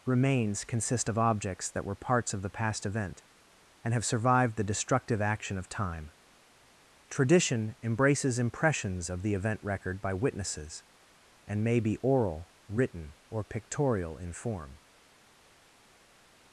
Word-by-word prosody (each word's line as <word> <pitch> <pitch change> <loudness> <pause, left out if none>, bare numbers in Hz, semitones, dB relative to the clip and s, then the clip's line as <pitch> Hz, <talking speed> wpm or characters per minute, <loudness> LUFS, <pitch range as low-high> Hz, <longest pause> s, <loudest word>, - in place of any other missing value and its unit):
Remains 125 -5 +3
consist 120 0 0
of - - -2
objects 105 -5 +1
that - - -5
were 100 0 -5
parts 120 0 +1
of 100 - -4
the 100 - -5
past 110 +2 -3
event, 105 -4 -4 0.6
and 115 - -1
have 120 -5 +1
survived 125 0 +4
the 110 - -1
destructive 115 +3 +1
action 105 -1 -1
of 95 - -9
time; 85 -8 -5 1.0
tradition 135 -7 +4
embraces 135 +2 +3
impressions 115 - +1
of 90 0 -6
the 105 0 0
event 100 +1 -1
record 95 -1 -4
by 95 -1 -2
witnesses, 90 -5 -3 0.6
and 105 +1 -2
may 115 +1 +4
be 110 -2 0
oral, 115 - +1 0.2
written 90 - -2
or 110 -2 -5
pictorial 105 - -2
in 90 -2 -10
form. 85 - -8
110 Hz, 135 wpm, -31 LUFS, 95-120 Hz, 1.0 s, survived